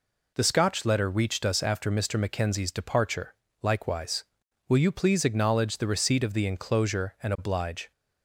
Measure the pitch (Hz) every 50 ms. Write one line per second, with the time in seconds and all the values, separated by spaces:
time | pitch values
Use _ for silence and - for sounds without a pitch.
0 | _ _ _ _ _ _ _ - 120 - - 165 165 196 - - - 113 107 104
1 | 101 98 92 107 117 110 - - - 101 92 - - 107 107 - - 107 104 107
2 | 98 - - 110 104 98 - - 110 107 98 98 98 90 - - - - - 123
3 | 113 - - - 90 - _ _ _ _ _ _ - 107 110 107 - - 87 82
4 | 82 - - - - _ _ _ _ _ _ _ _ _ 127 131 151 196 - -
5 | - 190 196 180 - 131 107 110 107 110 113 113 113 107 - - 117 104 107 -
6 | - - 131 127 123 107 101 110 101 98 95 - - - 113 110 110 104 101 98
7 | 92 95 - _ - 110 101 92 92 104 95 90 87 85 85 - - - _ _
8 | _ _ _ _